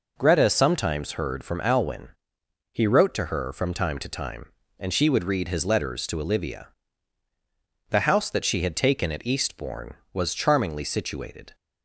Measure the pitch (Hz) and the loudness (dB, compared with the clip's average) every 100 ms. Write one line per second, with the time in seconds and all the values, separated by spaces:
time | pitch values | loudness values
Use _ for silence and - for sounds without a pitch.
0 | _ _ 139 165 117 - 139 175 90 73 | _ _ 4 6 6 6 4 4 0 -2
1 | - - 71 67 - 85 113 127 80 55 | -4 -4 -4 -4 -4 -4 2 2 0 -4
2 | 60 _ _ _ _ _ _ - 110 127 | -12 _ _ _ _ _ _ 0 4 6
3 | 190 - 82 78 65 - 90 87 87 69 | 4 2 -4 -4 -4 -4 -4 0 -2 -2
4 | - - 69 57 60 _ _ _ 92 - | -8 -8 -8 -8 -16 _ _ _ -4 0
5 | 151 123 87 95 87 90 90 107 69 62 | 2 2 0 -2 -2 -2 2 0 0 -6
6 | - 80 78 107 78 52 - _ _ _ | -6 -4 0 -2 -2 -10 -16 _ _ _
7 | _ _ _ _ _ _ _ _ _ 104 | _ _ _ _ _ _ _ _ _ 0
8 | 151 196 - 98 - 90 87 80 131 135 | 2 0 0 -2 0 0 -2 0 0 2
9 | 82 78 120 135 - - 69 57 58 - | -2 -4 -2 -2 -4 -6 -10 -8 -12 -16
10 | _ 95 87 - - 147 95 76 73 110 | _ -4 -2 0 2 4 2 -2 -4 -4
11 | - 69 60 - - _ _ _ | -4 -8 -8 -12 -20 _ _ _